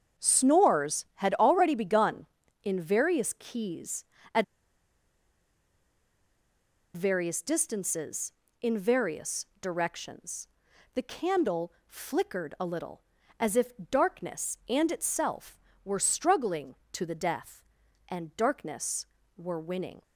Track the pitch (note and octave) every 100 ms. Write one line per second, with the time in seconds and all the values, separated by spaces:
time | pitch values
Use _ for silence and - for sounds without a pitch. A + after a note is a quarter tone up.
0 | _ _ - - C4 D#4+ F#4+ E3 D3 -
1 | - - G3 - A#3 F4+ F4 B3 F#3 G#3+
2 | G3 - - _ _ _ G3+ F#3+ D#3+ G3+
3 | D#4+ E4+ G3 - - A#3+ G#3 D#3+ - -
4 | _ _ - A3 G#3 _ _ _ _ _
5 | _ _ _ _ _ _ _ _ _ _
6 | _ _ _ _ _ _ _ _ _ F3
7 | G3 F#3 E3+ E3 - D#4+ - G#3+ F3+ E3
8 | C#3 - - _ _ _ A#3 A3+ F#3 B3+
9 | G3+ - - - - _ F#3 E3+ E3+ -
10 | - - - - - _ _ _ _ -
11 | - - E4+ F#4+ A#3+ E3+ F3 _ _ -
12 | - D4 G4 F#3+ - - E3 E3+ C#3 -
13 | _ _ _ _ A3+ A3 A#3+ - E3+ C4+
14 | F4+ - E3+ - - - - C4 D#4+ -
15 | - - C#4 - - - _ _ F#3+ G3
16 | - - D#4 F#4 A3+ E3 C3 - _ -
17 | E3 D#3+ F3 C#3+ - - _ _ _ _
18 | _ F3+ E3 - A#3 C#4 D#3 C3 - -
19 | - _ _ - F3 E3 D#3+ F#3 E3 -
20 | _